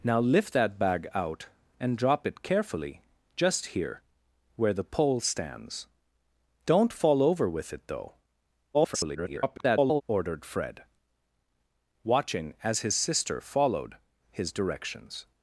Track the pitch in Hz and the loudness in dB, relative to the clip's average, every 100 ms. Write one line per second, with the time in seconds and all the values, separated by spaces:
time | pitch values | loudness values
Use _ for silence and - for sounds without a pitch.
0 | 120 117 120 165 208 127 107 101 98 90 | 2 2 4 4 4 0 0 2 2 2
1 | 80 98 82 80 - _ _ _ 127 117 | -2 -4 -4 -6 -12 _ _ _ -4 0
2 | 127 147 101 - - 190 208 82 73 71 | 2 2 -2 -8 -2 -2 0 -6 -8 -12
3 | _ _ _ - 180 - - 98 76 - | _ _ _ 0 0 0 -4 -4 -4 -8
4 | _ _ _ _ _ - 110 98 92 - | _ _ _ _ _ 0 0 2 -2 0
5 | 147 123 - - 78 57 55 - - _ | 2 2 -2 -4 -6 -10 -14 -14 -16 _
6 | _ _ _ _ _ _ - 175 226 - | _ _ _ _ _ _ 4 4 4 4
7 | 160 139 143 175 107 80 - 73 - 69 | 4 6 4 4 0 -2 -6 -12 -10 -10
8 | 50 _ _ _ _ _ _ 143 160 - | -10 _ _ _ _ _ _ 2 2 0
9 | 80 71 - 71 135 - 127 113 135 147 | -4 -4 -6 -4 -6 0 2 4 4 2
10 | - 104 87 78 - 98 65 - - _ | 0 -2 0 -6 -6 -4 -4 -10 -20 _
11 | _ _ _ _ _ _ _ _ _ _ | _ _ _ _ _ _ _ _ _ _
12 | 107 127 - 92 78 - 110 113 110 - | 2 2 2 -6 -6 -6 -2 -2 -2 -2
13 | - 160 - 65 - 139 143 82 60 - | -2 -2 -2 -6 -4 0 2 0 -6 -16
14 | _ _ _ - 87 - 95 73 - - | _ _ _ -6 -6 -2 -2 -2 -8 -12
15 | 53 - - _ | -14 -16 -16 _